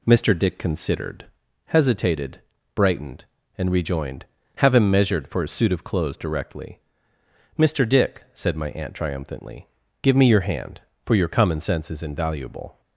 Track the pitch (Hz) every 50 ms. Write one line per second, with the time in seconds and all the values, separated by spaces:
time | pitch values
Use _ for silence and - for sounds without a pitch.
0 | _ 113 120 117 - - 98 82 95 92 - - - 85 78 - - - 85 -
1 | 53 50 - - - - _ _ _ _ _ _ _ _ - 160 143 135 113 -
2 | - 92 82 71 69 65 - - _ _ _ _ _ _ _ - 101 95 90 -
3 | 73 69 64 - - _ _ _ _ _ _ - 92 92 90 90 85 - 90 82
4 | 76 67 65 82 - _ _ _ _ _ _ - - 135 123 120 107 98 98 98
5 | 104 - 101 78 71 - - 95 80 76 - - 117 98 90 85 _ - - 92
6 | 82 71 69 _ - 80 76 73 69 _ - 73 71 - - _ _ _ _ _
7 | _ _ _ _ _ _ _ _ _ _ _ - 156 147 - - 127 113 131 131
8 | 101 - - - - _ _ - - 95 76 78 76 73 - - 76 62 - -
9 | 80 76 69 69 67 - 69 - 50 55 57 60 - _ _ _ _ _ _ _
10 | - 131 127 135 135 123 113 101 82 104 82 65 50 50 78 - _ _ _ _
11 | _ - 117 101 90 80 - - 110 92 80 78 - - 90 82 78 - 82 76
12 | 85 76 73 87 82 80 80 73 65 57 - - - - _ _ _ _ _